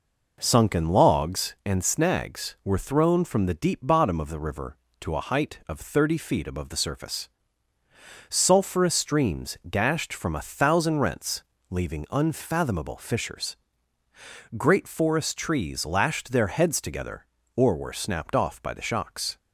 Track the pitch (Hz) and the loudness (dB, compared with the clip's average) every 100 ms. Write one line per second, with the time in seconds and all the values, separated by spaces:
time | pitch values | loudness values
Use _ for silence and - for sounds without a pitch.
0 | _ _ _ _ - 120 113 87 82 98 | _ _ _ _ 4 6 6 2 2 6
1 | 156 73 76 95 - - 104 95 - - | 6 6 0 -4 -6 -8 -2 0 0 0
2 | 165 113 55 - - - 98 95 - 143 | 0 0 -4 -10 -12 -8 -2 -2 0 2
3 | 165 175 175 117 92 82 180 - 131 160 | 4 2 0 0 0 0 -2 -2 0 2
4 | 139 82 76 78 78 71 65 - _ _ | 2 0 -4 -6 -6 -6 -12 -12 _ _
5 | - 73 - 131 151 - - 160 - 151 | -6 -6 -2 -2 -4 -8 -12 -12 -2 2
6 | 151 160 - 110 71 65 67 - - 69 | 2 0 -2 -4 -4 -8 -8 -4 -4 -6
7 | - - - _ _ _ _ _ _ _ | -10 -10 -10 _ _ _ _ _ _ _
8 | - - - - - 190 190 180 180 - | -20 -20 -6 0 6 6 6 2 2 2
9 | - 151 123 69 64 - 85 98 117 160 | 0 2 2 0 -6 -12 -4 0 0 0
10 | - - 92 76 - - 143 170 160 151 | -6 -6 -4 -4 -8 0 2 4 2 2
11 | 107 - - - _ _ _ 90 85 78 | 0 0 -8 -8 _ _ _ -2 -2 -4
12 | 71 127 160 - - 165 151 90 71 - | -4 0 0 -2 -4 -2 0 -2 -4 -10
13 | - 113 - - - - _ _ _ _ | -4 -4 -4 -8 -10 -10 _ _ _ _
14 | _ _ - - - 113 127 190 - - | _ _ -20 -20 -12 0 4 4 0 -2
15 | 160 160 - - - 151 80 65 73 90 | 0 2 -2 -6 -2 -2 -2 -6 -2 2
16 | 131 - - 123 101 - 170 - - 67 | 2 0 0 2 2 2 2 2 -4 -6
17 | 60 - _ _ _ - 127 78 65 - | -8 -10 _ _ _ 2 4 2 -4 -8
18 | - 85 - 131 80 - - - - 113 | -4 -4 0 0 0 -4 -8 -6 -4 -4
19 | - - - - _ | -4 -6 -8 -8 _